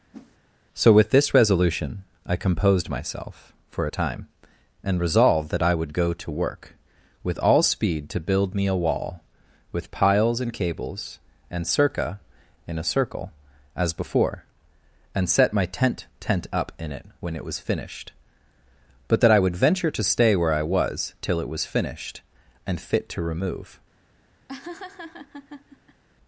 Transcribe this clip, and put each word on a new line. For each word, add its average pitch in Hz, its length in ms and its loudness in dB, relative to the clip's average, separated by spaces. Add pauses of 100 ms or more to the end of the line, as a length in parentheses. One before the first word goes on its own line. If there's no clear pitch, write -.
(760)
So - 180 6
with 104 180 8
this 139 240 4
resolution 90 680 2 (200)
I 90 120 -2
composed 95 520 2
myself - 640 -10 (160)
for 80 180 -4
a 76 60 -2
time, 76 380 -4 (560)
and 92 160 0
resolved 85 500 2
that 82 120 2
I 87 120 4
would 80 180 -2
go 85 220 0
to - 160 -8
work 73 460 -4 (480)
with 87 140 -2
all 123 240 4
speed 82 480 -2
to 87 100 -2
build 95 340 0
me 98 120 0
a 95 100 0
wall 82 480 -2 (480)
with - 200 -6
piles 107 480 2
and 120 120 -4
cables, 85 680 -6 (320)
and 85 160 -4
circa, 95 540 0 (460)
in 82 120 -4
a 80 60 -4
circle, - 480 -4 (440)
as 87 160 0
before, - 540 -2 (680)
and 92 140 0
set - 240 2
my 101 140 2
tent - 400 -2 (140)
tent 92 320 -2
up 90 260 -4
in 80 140 -8
it 67 140 -10 (140)
when 82 160 -6
it - 80 -8
was 82 140 -8
finished; - 540 -8 (960)
but 113 140 2
that 113 100 6
I 107 80 6
would 92 160 2
venture 151 340 2
to - 140 -4
stay 113 320 2
where 85 160 2
I 78 100 0
was 80 600 -2
till 85 180 0
it 76 80 -4
was 78 160 -6
finished, - 560 -6 (460)
and 90 120 -2
fit - 320 -2
to 95 120 -4
remove. 82 580 -6 (2500)